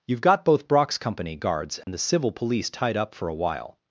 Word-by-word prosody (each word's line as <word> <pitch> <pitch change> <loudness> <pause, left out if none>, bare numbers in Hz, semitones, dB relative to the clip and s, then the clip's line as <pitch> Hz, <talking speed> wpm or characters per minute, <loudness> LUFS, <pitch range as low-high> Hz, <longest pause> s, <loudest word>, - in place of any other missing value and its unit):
"You've 125 -1 -2
got 195 +1 +5
both 150 -3 +4
Brock's 145 -1 +4
Company 90 -9 -6
guards 75 - -3
and 95 - -12
the 85 - -8
civil 160 -10 +1
police 120 -1 -2
tied 115 -4 -2
up 105 0 -3
for - - -7
a 80 - -5
while." 85 +2 -4
120 Hz, 230 wpm, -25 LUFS, 95-145 Hz, -, got